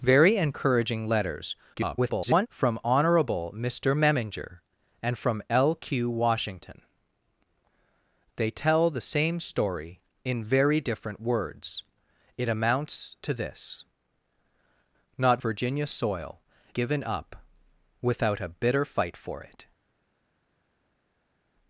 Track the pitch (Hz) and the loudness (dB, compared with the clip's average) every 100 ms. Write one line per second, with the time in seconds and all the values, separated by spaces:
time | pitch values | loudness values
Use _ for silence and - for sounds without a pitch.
0 | 123 131 170 220 156 - 139 123 117 113 | 6 8 6 6 0 0 2 2 0 -2
1 | 110 110 92 73 - - _ - 95 78 | 0 0 0 -4 -10 -12 _ -6 -4 0
2 | 127 104 95 165 233 - 127 113 120 131 | 0 0 2 2 2 0 0 0 0 2
3 | 160 170 123 98 85 107 120 - 135 147 | 4 4 2 -2 -2 -4 -4 -2 0 2
4 | 151 143 110 - - 87 _ _ _ _ | 2 2 -2 -8 -10 -14 _ _ _ _
5 | 117 120 127 110 - 120 143 165 - 131 | -4 0 0 -2 0 2 2 0 -4 -2
6 | 120 117 117 113 - 90 - - _ _ | -2 0 0 0 -4 -10 -16 -18 _ _
7 | _ _ _ _ _ _ _ _ _ _ | _ _ _ _ _ _ _ _ _ _
8 | _ _ _ - 110 - 156 160 170 139 | _ _ _ -4 -2 0 2 4 2 0
9 | - 147 160 170 - - 101 85 80 90 | -2 0 0 -2 -2 0 -2 -2 -8 -16
10 | _ _ 131 120 110 131 143 151 135 110 | _ _ -4 -4 0 2 4 2 -2 -4
11 | 107 101 113 117 85 - - - _ _ | -6 -6 -2 -2 -2 -8 -10 -10 _ _
12 | _ _ _ - 120 110 113 131 147 - | _ _ _ -4 -2 0 0 0 -2 -6
13 | - - - 110 107 - - - - _ | -6 -8 -6 -4 -6 -6 -8 -10 -16 _
14 | _ _ _ _ _ _ _ _ _ _ | _ _ _ _ _ _ _ _ _ _
15 | _ - 131 120 117 107 123 143 147 - | _ 0 2 2 0 -2 -2 -2 0 2
16 | 113 90 73 - _ _ _ - 120 143 | 2 -2 -6 -14 _ _ _ -4 -2 -2
17 | 113 92 - - - _ _ _ _ _ | -2 -6 -8 -20 -20 _ _ _ _ _
18 | 120 120 110 101 90 82 120 135 143 - | -2 2 0 0 -6 -2 0 0 0 -2
19 | 87 - - 71 - - - _ _ _ | -2 -4 -10 -10 -12 -20 -20 _ _ _
20 | _ _ _ _ _ _ _ _ _ _ | _ _ _ _ _ _ _ _ _ _
21 | _ _ _ _ _ _ | _ _ _ _ _ _